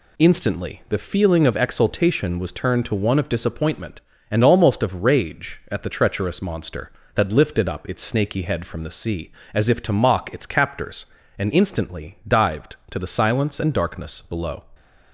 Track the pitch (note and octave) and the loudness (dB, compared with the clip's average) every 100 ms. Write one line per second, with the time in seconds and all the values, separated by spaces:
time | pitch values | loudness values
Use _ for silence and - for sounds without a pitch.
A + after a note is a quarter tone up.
0 | _ - D#3+ F3 A2+ E2+ F2+ - - G#2 | _ 2 4 4 0 -2 -8 -10 -6 -6
1 | - G3 G3+ F3 C#3+ G#2 B2 - A2+ - | -2 2 4 6 4 2 -2 0 0 2
2 | E3+ - F2+ F2 F2+ - C3 B2 A#2+ G2+ | 0 0 -4 -4 -6 -4 -2 0 -2 -2
3 | G#2 C#3+ - A#2 A#2 - D#3 C3+ D#2 - | 0 0 0 -2 -2 -2 -4 -4 -12 -16
4 | _ _ _ A2 B2+ F#3 E3 - G2 F2+ | _ _ _ 4 6 8 6 4 -4 0
5 | G#2+ C#3+ E2 - - - - G#2 - - | 2 2 0 -8 -14 -14 -8 -6 -6 0
6 | A2 - F#2 - F2+ E2 - - - - | 0 0 -4 -4 -6 -6 -8 -10 -12 -20
7 | - - G2+ A2 D3+ - F#2 D#2 - F2+ | -6 -2 2 4 4 2 -2 -4 -8 -4
8 | - A2+ G#2 G2 F2 E2+ F2 E2 D#2+ - | -2 0 0 -4 -4 -4 -4 -10 -6 -4
9 | A#2 F#2 - - - G#2 A2 A#2+ - G2+ | -4 -4 -8 -18 -4 0 2 2 0 2
10 | B2 G2+ - - - - C#3 - - - | 4 2 -2 -10 -2 0 0 -2 -8 -10
11 | - - _ - G2+ D#3 G3 - F#2 F2 | -14 -20 _ -4 0 2 2 0 -4 -8
12 | D#2 - G2+ A2+ G2+ D#2+ - - - - | -12 -16 0 2 2 0 -12 -20 -10 -6
13 | F2+ - A2 B2+ D3 - D#3 A2+ E2+ - | -4 0 2 0 -2 -2 0 0 -2 -4
14 | - - - E2+ E2 - - - _ _ | -10 -10 -8 -6 -6 -8 -14 -20 _ _
15 | _ | _